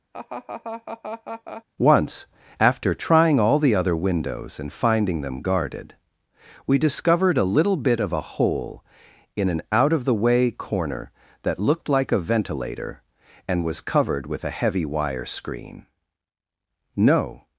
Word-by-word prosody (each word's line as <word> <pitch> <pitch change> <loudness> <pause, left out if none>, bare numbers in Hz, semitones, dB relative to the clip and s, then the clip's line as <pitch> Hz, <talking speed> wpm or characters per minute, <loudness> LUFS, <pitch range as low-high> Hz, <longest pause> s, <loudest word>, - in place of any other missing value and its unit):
Once, - - +4 0.3
after - - +3
trying 160 -4 +4
all 110 +8 +4
the 140 -7 +3
other 90 -2 +1
windows 85 -3 -3
and 75 0 -8
finding 105 -5 +1
them 65 -2 -7
guarded, 95 -3 -3 0.7
we 135 0 +4
discovered 170 +4 +2
a 95 0 +2
little 190 - +3
bit 125 -4 +1
of 100 -6 -2
a 80 - -5
hole - - -2 0.5
in 100 -2 0
an 80 -3 -2
out 130 +8 +4
of 145 -6 0
the 125 - +2
way 120 +3 +3
corner - - -5 0.3
that - - -2
looked 150 - 0
like 135 -3 +1
a - - +4
ventilator 85 - -4 0.5
and 90 -2 -1
was 80 - -3
covered 70 -1 0
with - - -7
a - - -3
heavy 90 -4 -1
wire 75 -4 -3
screen. - - -9 1.1
No - - +2
105 Hz, 135 wpm, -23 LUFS, 85-135 Hz, 1.1 s, Once